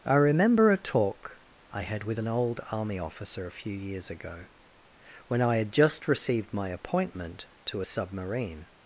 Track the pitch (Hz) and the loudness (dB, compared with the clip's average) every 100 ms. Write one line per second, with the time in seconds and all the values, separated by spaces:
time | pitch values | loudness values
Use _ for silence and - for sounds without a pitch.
0 | - 143 147 156 214 226 220 190 - 123 | 4 6 6 6 6 6 6 4 2 2
1 | 101 - - - - - - 101 95 107 | 2 -2 -16 -18 -20 -20 -12 -8 -6 -4
2 | 101 113 113 117 120 117 - 110 107 95 | -4 -4 -2 0 0 -2 -6 -4 -2 -4
3 | 80 - 101 - 90 - 107 98 98 95 | -6 -8 -6 -6 -6 -8 -8 -8 -6 -8
4 | - 82 85 85 - - - - _ _ | -8 -10 -10 -12 -16 -20 -20 -20 _ _
5 | - - - 123 120 113 107 143 151 - | -20 -20 -4 2 2 2 2 4 4 4
6 | - 135 - 117 101 101 95 90 - 180 | 0 0 2 -2 -2 -4 -4 -6 -2 -2
7 | 190 92 85 90 - - - 104 92 - | -2 -6 -10 -12 -18 -12 -8 -4 -2 -2
8 | 95 95 92 120 107 78 80 _ | -4 -6 -4 -4 -6 -8 -16 _